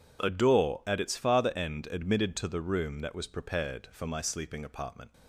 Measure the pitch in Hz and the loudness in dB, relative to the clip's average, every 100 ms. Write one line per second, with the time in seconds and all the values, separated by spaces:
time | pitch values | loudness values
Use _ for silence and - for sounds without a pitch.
0 | - - 98 95 127 120 78 - - 98 | -20 -2 -2 4 6 8 6 0 -2 -2
1 | - - 123 123 120 90 85 76 76 92 | -2 -2 4 4 4 -2 -4 -4 -6 -4
2 | 85 107 104 85 90 85 82 95 78 71 | 2 2 2 -2 -4 -4 0 0 0 -4
3 | 76 87 - 87 - 90 73 64 - - | -6 -6 -8 -8 -4 -2 -2 -6 -14 -8
4 | 82 78 - 82 78 76 73 - 67 - | -6 -4 -4 -4 -6 -8 -10 -8 -10 -10
5 | 62 _ | -20 _